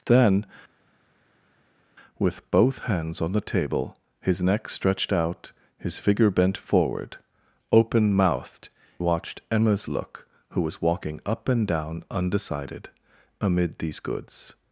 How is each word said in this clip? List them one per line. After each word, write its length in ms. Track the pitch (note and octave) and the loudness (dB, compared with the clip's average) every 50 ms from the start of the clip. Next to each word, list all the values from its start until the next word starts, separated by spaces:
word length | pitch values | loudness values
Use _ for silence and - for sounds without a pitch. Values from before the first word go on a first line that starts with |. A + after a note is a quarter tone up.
| _ | _
Then, 400 | - A#2+ B2+ B2 G#2 F#2+ G2 A2 - - - - _ _ _ _ _ _ _ _ _ _ _ _ _ _ _ _ _ _ _ _ _ _ _ _ _ _ - - _ _ _ | 4 6 6 6 6 4 2 0 -4 -18 -20 -20 _ _ _ _ _ _ _ _ _ _ _ _ _ _ _ _ _ _ _ _ _ _ _ _ _ _ -20 -20 _ _ _
with 300 | G#2 F2+ - - _ _ | 0 0 0 -4 _ _
both 300 | - F#2 A2 C3 C3 - | 4 4 4 4 2 -4
hands 420 | - B2 G#2 E2+ D#2+ D#2+ E2 - | -4 -2 -2 -2 -2 -4 -4 -4
on 100 | D#2+ E2+ | -2 0
the 80 | F#2+ G#2+ | -2 -2
table, 580 | - - - G2 D2+ C2+ D#2 C2+ C2+ - - _ _ _ _ _ | -2 0 -2 -2 0 0 -2 -4 -4 -6 -10 _ _ _ _ _
his 220 | - F#2+ F2 F#2 | -2 -2 0 0
neck 260 | F2+ F#2 G2 G#2+ _ - | 2 0 0 0 _ -10
stretched 440 | - - - F#2+ F#2+ - - - | -12 -2 0 0 0 0 -2 -2
out, 400 | G2+ F2 E2 E2 F2 _ - - _ _ _ _ _ _ | 0 0 0 -2 -4 _ -14 -20 _ _ _ _ _ _
his 200 | - F2 - - | -8 -6 -6 0
figure 320 | - G#2 G#2 G#2 A2+ G#2 | 0 2 4 4 4 4
bent 280 | F#2+ - F#2 F#2 F#2 - | 4 2 2 2 0 -4
forward, 580 | - - - F#2 E2 C2+ G#1+ G1+ G1+ - - - _ _ _ _ _ _ _ _ _ _ | -4 0 2 2 2 2 -2 -6 -10 -10 -16 -20 _ _ _ _ _ _ _ _ _ _
open 420 | A#2 A2+ A2+ A2+ - A2+ A2 G#2 G2 | 4 4 4 4 2 2 2 4 4
mouthed, 540 | G2 F#2+ F2+ D2 C2 - - - - - - _ _ _ _ _ | 4 4 2 2 -2 -6 -12 -20 -20 -20 -20 _ _ _ _ _
watched 440 | _ F2 E2+ E2+ E2 - - - - _ _ | _ -2 0 0 -2 -4 -10 -16 -16 _ _
Emma's 380 | A2 A2 A2+ A2 G#2 G2+ - | 0 2 2 2 2 0 -2
look, 400 | - D2 G#1 - _ - - - _ _ _ _ _ | -4 -4 -4 -6 _ -18 -20 -20 _ _ _ _ _
who 120 | - F2+ | -4 -2
was 200 | E2+ D#2 D#2+ - | -2 -2 -4 -2
walking 380 | E2 E2 E2+ F2 - D#2 D2+ - _ | 0 0 0 0 -4 -8 -8 -6 _
up 220 | - A2+ - _ | -6 -6 -4 _
and 200 | - B2+ A#2 A2 | -2 0 0 0
down 360 | F#2+ F2 D#2+ D2+ D#2 E2 E2 - _ | 0 -2 -2 -2 -6 -8 -10 -10 _
undecided 800 | - F#2+ F2+ F2+ F#2 G2 - - D2+ C#2+ C#2+ C#2+ - - - - _ _ _ _ _ _ _ _ _ _ | -4 -4 -2 0 -2 -2 -2 -4 -6 -6 -6 -8 -10 -12 -14 -18 _ _ _ _ _ _ _ _ _ _
amid 360 | - G2 F2 F2 F2 E2 - | -2 0 2 2 0 -2 -2
these 220 | - E2+ D#2+ D2+ - | -6 -6 -6 -6 -6
goods. 540 | - - A1+ G1+ - - - - - - - _ _ _ | -6 -6 -6 -6 -8 -10 -14 -14 -14 -14 -18 _ _ _